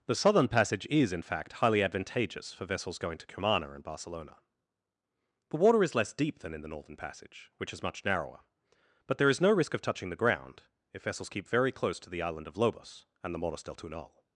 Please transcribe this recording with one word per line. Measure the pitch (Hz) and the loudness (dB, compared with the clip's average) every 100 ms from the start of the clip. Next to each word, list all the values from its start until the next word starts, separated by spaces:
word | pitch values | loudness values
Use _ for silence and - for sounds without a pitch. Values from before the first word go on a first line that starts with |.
| - | -2
The | |
southern | 120 196 208 127 | 4 6 6 4
passage | 117 104 104 - | 4 4 0 0
is, | 151 117 | 2 2
in | 87 | 0
fact, | - 80 - | -4 -8 -8
highly | - 120 107 | 0 4 4
advantageous | 95 95 92 127 107 - - | 2 0 -4 -2 -4 -6 -14
for | - | -12
vessels | 92 92 - 85 | -6 -6 -6 -6
going | 90 82 | -6 -6
to | - | -12
Cumana | - 101 98 73 | -4 0 0 -2
and | 71 | -12
Barcelona. | 76 76 - 85 73 - _ _ _ _ _ _ _ _ _ _ _ | -12 -12 -10 -12 -12 -20 _ _ _ _ _ _ _ _ _ _ _
The | 151 | 4
water | 202 233 | 6 6
is | 170 | 4
less | 120 107 | 2 -2
deep | - 151 - | -2 -2 -2
than | 87 | -10
in | 80 | -10
the | 78 | -8
northern | 78 71 | -10 -12
passage, | 73 73 - - - - _ | -12 -12 -12 -20 -20 -20 _
which | 95 | -10
is | - | -6
much | 92 - | -6 -4
narrower; | 98 92 67 65 _ _ _ _ _ _ | 0 0 -2 -12 _ _ _ _ _ _
but | - 135 | -6 2
there | 139 | 4
is | 127 | 6
no | 180 | 4
risk | 214 147 | 4 2
of | 110 | -2
touching | - - 92 | -4 -4 -8
the | 87 | 2
ground, | 117 85 65 - _ _ _ | 2 2 -6 -20 _ _ _
if | - | -8
vessels | 107 - 92 | -8 -8 -8
keep | 104 87 | -8 0
very | 117 131 | 2 2
close | - 107 85 | 0 -4 -4
to | - | -8
the | 87 | -4
island | 85 80 78 | -4 -6 -10
of | 85 | 0
Lobos | 113 - - - _ _ | 0 0 -18 -20 _ _
and | 92 | -8
the | 85 | -4
Moros | 85 76 | -4 -6
del | - | -12
Tunal. | 73 82 78 - _ _ | -12 -12 -12 -14 _ _